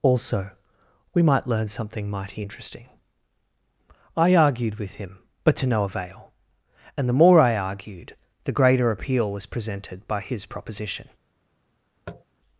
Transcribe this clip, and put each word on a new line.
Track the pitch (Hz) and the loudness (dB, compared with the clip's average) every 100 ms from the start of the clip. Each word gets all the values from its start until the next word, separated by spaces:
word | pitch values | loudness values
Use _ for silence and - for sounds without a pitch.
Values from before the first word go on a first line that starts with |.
Also | 135 127 - 107 98 _ _ _ _ _ _ | 2 2 0 -4 -6 _ _ _ _ _ _
we | 175 | 2
might | 165 135 | 2 2
learn | 127 113 107 | 0 -2 -2
something | - 110 113 101 | -4 -6 -6 -6
mighty | 101 95 - | -6 -8 -10
interesting." | 101 - - - 120 _ _ _ _ _ _ _ _ _ _ _ _ - | -10 -10 -12 -12 -20 _ _ _ _ _ _ _ _ _ _ _ _ 0
I | 175 180 | 4 6
argued | 147 120 113 104 | 4 2 -4 -4
with | 101 - | -8 -8
him, | 92 92 _ _ | -12 -12 _ _
but | - - | 0 0
to | 131 | 0
no | 113 | 0
avail. | 98 98 90 - - _ _ _ _ _ - - | 0 -4 -8 -14 -20 _ _ _ _ _ -12 -4
And | 123 | 0
the | 127 | 6
more | 175 175 | 8 8
I | 123 | 6
argued, | 110 95 101 - 92 - - _ _ | 2 -4 -8 -12 -16 -16 -20 _ _
the | - | -4
greater | 120 131 131 120 | 2 4 4 2
appeal | 104 - 127 107 | -2 -2 -2 0
was | 101 | -4
presented | - 120 110 101 - 92 - | -6 -6 -6 -8 -10 -16 -6
by | 104 | -6
his | - 113 | -4 -8
proposition. | - 90 - 104 104 - - _ _ _ _ _ _ _ _ _ - - _ _ _ | -8 -10 -8 -8 -6 -8 -12 _ _ _ _ _ _ _ _ _ -16 -16 _ _ _